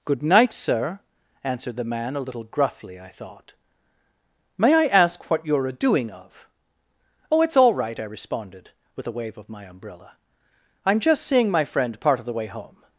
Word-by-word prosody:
"Good 145 Hz, -1 st, -4 dB
night, 210 Hz, +10 st, +5 dB
sir," 165 Hz, -, +1 dB, 0.4 s
answered 125 Hz, -2 st, -6 dB
the 120 Hz, -, -5 dB
man 115 Hz, +3 st, -6 dB
a 140 Hz, -, -4 dB
little 125 Hz, -3 st, -10 dB
gruffly, 115 Hz, -6 st, -4 dB
I 95 Hz, 0 st, -18 dB
thought. -, -, -18 dB, 1.0 s
"May 235 Hz, +10 st, +4 dB
I 320 Hz, -1 st, +4 dB
ask 175 Hz, -7 st, +3 dB
what 160 Hz, -1 st, -1 dB
you're 145 Hz, -4 st, -1 dB
a 130 Hz, -, -6 dB
doing 135 Hz, -, 0 dB
of?" -, -, -21 dB, 0.8 s
"Oh, 315 Hz, +1 st, +3 dB
it's 325 Hz, -4 st, +1 dB
all 250 Hz, -4 st, +6 dB
right," 115 Hz, +1 st, -6 dB
I 110 Hz, -1 st, -10 dB
responded, 95 Hz, -3 st, -8 dB, 0.3 s
with -, -, -11 dB
a 120 Hz, -1 st, -8 dB
wave 115 Hz, -2 st, -8 dB
of 105 Hz, 0 st, -19 dB
my 105 Hz, -2 st, -14 dB
umbrella; 95 Hz, -1 st, -18 dB, 0.7 s
"I'm 200 Hz, +3 st, +2 dB
just 320 Hz, +4 st, +5 dB
seeing 250 Hz, -7 st, +4 dB
my 160 Hz, -5 st, 0 dB
friend 120 Hz, -6 st, -4 dB
part 145 Hz, -4 st, +1 dB
of 120 Hz, -, -15 dB
the 120 Hz, -, -7 dB
way 115 Hz, -1 st, -6 dB
home." 100 Hz, -, -15 dB
130 Hz, 190 wpm, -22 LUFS, -, 1.0 s, all